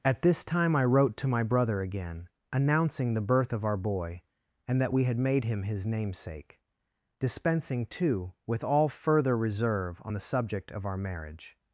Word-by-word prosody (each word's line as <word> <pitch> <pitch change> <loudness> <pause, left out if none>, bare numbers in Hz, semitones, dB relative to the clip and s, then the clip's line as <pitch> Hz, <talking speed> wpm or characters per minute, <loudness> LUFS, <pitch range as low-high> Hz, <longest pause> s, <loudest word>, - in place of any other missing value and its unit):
At 135 -3 +1
this 175 -1 +5
time 170 -1 +2
I 135 - +4
wrote 130 -2 +5
to 135 - -2
my 120 -3 +2
brother 115 -3 +1
again, 90 -3 -7 0.2
announcing 140 -2 +2
the 110 - 0
birth 125 +4 +2
of 110 -2 -3
our 105 -1 0
boy, 90 -3 -4 0.4
and 130 +1 +1
that 130 0 0
we 130 0 +4
had 125 -2 0
made 135 +1 +2
him 110 -3 -3
his 100 -1 -4
namesake; 100 -9 -6 0.6
dispensing, 135 -2 0
too, 110 - -2
with 115 0 -3
all 150 +1 +4
further 150 -3 +2
reserve 105 -5 -1
on 110 - -5
the 105 -2 -2
subject 110 -7 -2
of 105 -2 -8
our 95 -1 -4
marriage. 80 -5 -9
115 Hz, 180 wpm, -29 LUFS, 100-130 Hz, 0.6 s, this